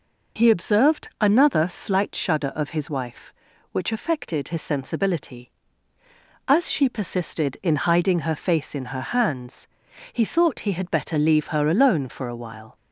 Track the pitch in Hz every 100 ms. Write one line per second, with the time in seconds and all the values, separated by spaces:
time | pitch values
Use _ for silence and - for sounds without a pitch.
0 | _ _ _ - 233 185 - 208 277 311
1 | - _ 208 214 285 160 175 - - 190
2 | 208 - - 156 143 147 143 160 143 143
3 | 123 - - _ _ _ _ 190 180 220
4 | - 320 - 156 139 165 - 143 131 151
5 | 196 170 - 120 127 _ _ _ _ _
6 | _ _ _ _ - 311 - - 269 -
7 | 196 185 - - 147 - 180 151 - 170
8 | 180 175 147 151 - 165 - 143 123 131
9 | 127 247 208 127 123 - - _ _ -
10 | - - 214 - 339 - 208 170 185 160
11 | - 156 151 151 - 151 147 190 269 170
12 | 131 - 123 120 117 110 110 - _